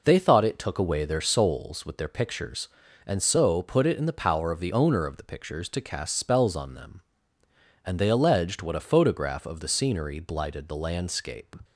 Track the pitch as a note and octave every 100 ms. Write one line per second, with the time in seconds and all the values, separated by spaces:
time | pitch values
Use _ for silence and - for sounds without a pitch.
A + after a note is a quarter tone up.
0 | - F#3 - A#2 G#2+ - - - F2+ D2+
1 | D2+ D#2 - - G2 C#2+ - - - -
2 | F2 - A#2+ - - - - _ _ -
3 | - G2 - D#3+ B2+ E2+ - B2+ D3 -
4 | D#3 - F#2 D#2+ E2 E2 F2+ G#2+ D#3+ A2
5 | D2 C#2+ - - - D#2 F2+ - - C#2+
6 | D2+ - - B2+ A#2 E2 C#2 B1+ - -
7 | _ _ _ _ _ _ _ _ - F2+
8 | G2+ A#2 D#3+ G#2+ E2+ - E2+ D#2 - D#3
9 | D3 F2 C#2+ C#2 - D#2+ - - C#3 F#2+
10 | D2 D2 D#2+ D#2 D2+ D2 D2+ D2+ D#2+ F2
11 | F2+ - - A#1 - - -